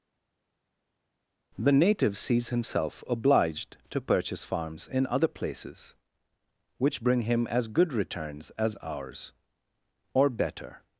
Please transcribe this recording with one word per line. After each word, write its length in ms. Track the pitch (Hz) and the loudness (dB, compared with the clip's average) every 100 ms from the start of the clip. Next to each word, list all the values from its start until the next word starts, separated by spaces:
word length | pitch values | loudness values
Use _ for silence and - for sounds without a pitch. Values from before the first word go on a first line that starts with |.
| _ _ _ _ _ _ _ _ _ _ _ _ _ _ _ - | _ _ _ _ _ _ _ _ _ _ _ _ _ _ _ 0
The 140 | 123 | 4
native 460 | 139 185 208 117 98 | 6 6 4 2 0
sees 320 | - 120 117 | 0 0 2
himself 540 | 120 113 - 78 - - | -2 0 -2 -2 -6 -6
obliged 680 | 120 123 131 82 76 - - _ | 0 4 4 4 -2 -12 -16 _
to 100 | 139 | -6
purchase 420 | - 98 - 92 | 0 0 0 -6
farms 440 | - 87 80 82 - | -2 -4 -4 -8 -4
in 180 | 131 131 | -2 0
other 220 | 139 156 | 0 0
places, 680 | - 82 67 73 76 - _ _ _ _ _ _ _ _ _ | -2 -6 -4 -10 -12 -18 _ _ _ _ _ _ _ _ _
which 240 | 135 - | 0 2
bring 220 | 117 127 | 2 2
him 220 | 110 120 120 | 2 0 2
as 180 | 123 113 | -2 0
good 240 | 110 175 | 0 2
returns 600 | 123 92 87 78 73 - - | 0 -2 -4 -6 -8 -10 -2
as 200 | 110 104 | -2 -2
ours, 560 | 82 73 67 - - _ _ _ _ _ _ _ _ | -8 -6 -8 -12 -16 _ _ _ _ _ _ _ _
or 160 | 131 139 | 2 2
better. 540 | 117 82 - 64 - _ | 2 -4 -4 -14 -14 _